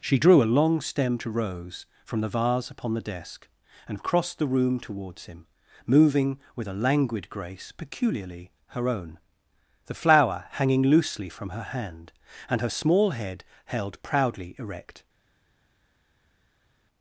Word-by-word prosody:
She 135 - +2
drew 170 +3 +8
a 110 - +1
long 155 +6 +3
stemmed 125 -4 -2
rose 95 -7 -6 0.2
from 110 - -3
the 110 - -3
vase 120 +3 -1
upon 115 -2 -5
the 115 - -7
desk 90 -5 -10 0.4
and 105 -1 -8
crossed 175 0 0
the 155 - +1
room 130 -1 +1
towards 100 -5 -11
him, 85 -1 -17 0.4
moving 140 -1 +5 0.2
with 115 -4 -7
a 95 - -7
languid 115 -3 0
grace 95 -2 -10
peculiarly 95 - -5 0.2
her 125 0 -3
own, 85 -9 -6 0.7
the - - -8
flower 155 -6 +5
hanging 135 -1 +2
loosely 135 - +3
from 100 +2 -10
her 115 +4 -8
hand 95 -8 -9 0.4
and 120 - 0
her 120 +1 -2
small 175 - +3
head 100 - -7 0.2
held 100 -2 -6
proudly 120 -11 -2
erect. - - -12
120 Hz, 140 wpm, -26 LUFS, 100-140 Hz, 0.7 s, drew